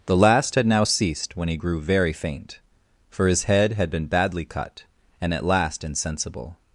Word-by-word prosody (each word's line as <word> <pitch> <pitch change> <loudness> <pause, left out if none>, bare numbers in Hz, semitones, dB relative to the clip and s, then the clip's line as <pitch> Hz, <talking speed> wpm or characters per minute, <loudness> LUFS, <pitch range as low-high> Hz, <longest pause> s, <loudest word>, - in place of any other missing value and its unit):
The 95 - +3
last 115 +8 +5
had 130 -2 +3
now 110 -1 +4
ceased 105 - 0
when 85 -1 -3
he 80 -1 -3
grew 85 0 -4
very 90 0 +1
faint, 75 -3 -9 0.5
for 95 - 0
his 90 -1 +3
head 105 +2 +3
had 90 -6 -2
been 80 -1 -4
badly 90 0 0
cut, - - -10 0.4
and 85 -1 -2
at 80 - -3
last 85 -4 0
insensible. 80 +2 -6
90 Hz, 185 wpm, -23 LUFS, 80-100 Hz, 0.5 s, last